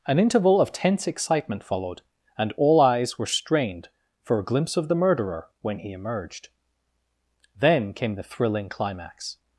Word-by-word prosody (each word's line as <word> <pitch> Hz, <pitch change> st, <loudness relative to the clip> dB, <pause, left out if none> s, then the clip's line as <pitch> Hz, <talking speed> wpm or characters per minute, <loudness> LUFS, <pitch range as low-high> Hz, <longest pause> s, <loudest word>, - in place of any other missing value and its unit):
An -, -, +2 dB
interval 195 Hz, -2 st, +5 dB
of -, -, +3 dB
tense 190 Hz, +1 st, 0 dB
excitement 155 Hz, -9 st, -2 dB
followed, 95 Hz, -2 st, -6 dB, 0.4 s
and 105 Hz, 0 st, -2 dB
all 155 Hz, +2 st, +6 dB
eyes 120 Hz, -1 st, +4 dB
were 115 Hz, -, -4 dB
strained 110 Hz, -, -1 dB, 0.3 s
for 120 Hz, -3 st, 0 dB
a -, -, -7 dB
glimpse 135 Hz, -, -1 dB
of 170 Hz, -3 st, -1 dB
the 175 Hz, -, +2 dB
murderer 115 Hz, -, 0 dB
when 105 Hz, -2 st, -5 dB
he 105 Hz, -, -11 dB
emerged. 110 Hz, +5 st, -9 dB, 1.1 s
Then 140 Hz, -9 st, +3 dB
came 110 Hz, -2 st, -4 dB
the 95 Hz, -, -10 dB
thrilling 105 Hz, -6 st, -3 dB
climax. 95 Hz, -5 st, -8 dB
120 Hz, 155 wpm, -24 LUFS, 100-160 Hz, 1.1 s, all